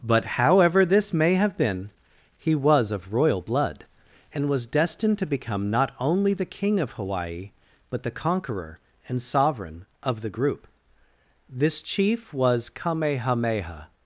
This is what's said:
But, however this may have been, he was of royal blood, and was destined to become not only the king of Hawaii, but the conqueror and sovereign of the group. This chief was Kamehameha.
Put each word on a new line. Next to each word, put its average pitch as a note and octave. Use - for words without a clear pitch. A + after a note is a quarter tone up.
But, A2+
however F3
this F#3+
may E3
have F#3+
been, G2+
he D#3+
was C#3
of F#2+
royal A#2
blood, A#2
and C#3+
was C3
destined F3
to F#3
become G#2+
not B2
only F#3+
the F#3+
king G3+
of C3
Hawaii, F#2
but B2
the -
conqueror A#2
and B2+
sovereign A2+
of A2+
the A2
group. G#2+
This C#3+
chief G#3+
was B2
Kamehameha. A#2